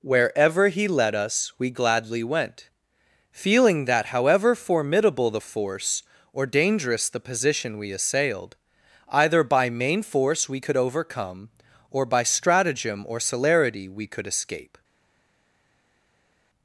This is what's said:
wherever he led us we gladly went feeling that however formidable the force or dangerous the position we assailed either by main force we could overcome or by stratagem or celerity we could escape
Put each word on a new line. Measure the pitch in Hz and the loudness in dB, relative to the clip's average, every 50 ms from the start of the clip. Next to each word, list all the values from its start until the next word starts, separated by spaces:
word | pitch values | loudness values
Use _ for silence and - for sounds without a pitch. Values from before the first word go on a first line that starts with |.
| - | 0
wherever | 131 131 123 123 - - 147 147 160 160 185 196 202 | 2 2 4 4 2 4 4 4 4 4 2 2 2
he | 160 190 208 | 2 0 -2
led | 196 175 135 113 107 107 | 0 2 2 2 2 0
us | 104 104 113 - - - - _ _ | -2 -4 -2 -4 -6 -6 -6 _ _
we | 127 127 | -6 -6
gladly | 123 127 123 113 113 113 113 110 117 117 113 | -2 0 0 2 2 0 0 -4 -6 -4 -4
went | 117 151 165 131 - - - - _ _ _ _ _ _ _ _ _ _ _ _ _ | -2 -2 -2 -2 -4 -8 -20 -20 _ _ _ _ _ _ _ _ _ _ _ _ _
feeling | _ - - 190 214 247 262 220 175 151 135 | _ -6 0 2 4 6 6 4 4 2 0
that | 123 123 113 107 | 0 0 0 0
however | - - 123 123 143 170 196 202 240 240 | 0 -2 2 4 4 4 4 4 0 0
formidable | - - - 180 165 147 143 156 208 214 208 139 127 123 117 | 0 -2 -2 0 0 0 2 0 2 2 2 2 2 0 0
the | 104 107 | 0 -2
force | - - - 110 104 98 98 98 - - - - _ _ _ _ _ _ _ | -6 -6 -6 -6 -6 -6 -6 -6 -4 -4 -4 -6 _ _ _ _ _ _ _
or | 135 139 | -6 -4
dangerous | 123 117 139 160 196 220 208 143 123 117 107 - | 0 2 2 2 2 0 0 0 -2 -2 -2 -2
the | - - 113 | -4 -6 -8
position | _ - 127 110 123 147 147 - - 123 107 | _ -8 -6 0 0 0 0 0 -6 -8 -8
we | 104 104 101 | -8 -8 -8
assailed | 95 95 - - - 135 147 135 107 95 92 - - _ _ _ _ _ _ _ _ _ _ - | -6 -6 -4 -2 -2 0 -2 -2 -4 -6 -10 -14 -20 _ _ _ _ _ _ _ _ _ _ 0
either | - 143 151 160 160 165 151 | 2 4 4 6 4 2 4
by | 117 143 131 127 123 | 4 4 2 2 2
main | 120 120 123 135 165 214 | -2 -2 -2 0 0 -2
force | 214 - - 139 135 135 165 - - - | -4 -2 -2 0 0 0 0 -2 -4 -6
we | 135 | -6
could | 135 - - 143 | -6 -4 -2 0
overcome | 131 127 127 120 160 160 _ - 127 101 92 92 92 101 110 _ _ _ _ _ _ _ _ | 0 0 0 -2 -6 -8 _ -8 -8 -8 -8 -10 -14 -18 -20 _ _ _ _ _ _ _ _
or | - 135 135 | -4 -4 -2
by | 120 123 123 120 | 2 0 0 2
stratagem | - - - - 175 175 185 196 170 139 117 - 113 104 101 104 - | 0 -2 0 2 2 4 4 2 0 -2 -4 -6 -6 -6 -6 -8 -8
or | 113 117 | -8 -6
celerity | - - - 123 131 151 170 170 147 120 107 101 95 95 | -4 -4 -2 0 2 4 4 4 4 2 -2 -6 -12 -12
we | 98 104 110 | -10 -10 -10
could | - - - 98 | -8 -8 -10 -8
escape | 98 - - - - - 76 64 _ - _ _ _ _ _ _ _ _ _ _ _ _ _ _ _ _ _ _ _ _ _ _ _ _ _ _ _ _ _ _ _ _ _ _ _ _ _ | -6 -6 -6 -6 -6 -10 -10 -12 _ -20 _ _ _ _ _ _ _ _ _ _ _ _ _ _ _ _ _ _ _ _ _ _ _ _ _ _ _ _ _ _ _ _ _ _ _ _ _